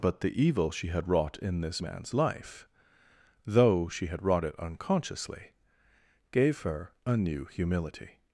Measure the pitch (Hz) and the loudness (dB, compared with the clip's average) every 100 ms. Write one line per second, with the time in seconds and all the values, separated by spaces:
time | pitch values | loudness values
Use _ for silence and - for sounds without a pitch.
0 | 92 - 95 - 160 120 78 - 85 85 | 0 0 -2 2 2 4 0 -2 -2 -2
1 | 87 87 76 - 101 87 80 - 87 90 | 2 2 2 -4 -4 -2 -4 -6 -8 -10
2 | - 120 151 - - - - _ _ _ | -4 0 0 -2 -14 -18 -20 _ _ _
3 | _ _ _ _ - 110 123 90 85 - | _ _ _ _ 2 6 8 6 0 -4
4 | 85 85 95 90 80 - 85 82 - 190 | -6 -2 2 2 0 -6 -10 -8 -2 -2
5 | - - - - - _ _ _ _ _ | -2 -10 -10 -12 -16 _ _ _ _ _
6 | _ _ _ 127 139 147 92 76 87 _ | _ _ _ 2 2 2 -6 -6 -10 _
7 | - 117 90 71 69 - 87 90 78 - | -2 0 0 -2 -6 -2 0 0 -2 -10
8 | - _ _ | -18 _ _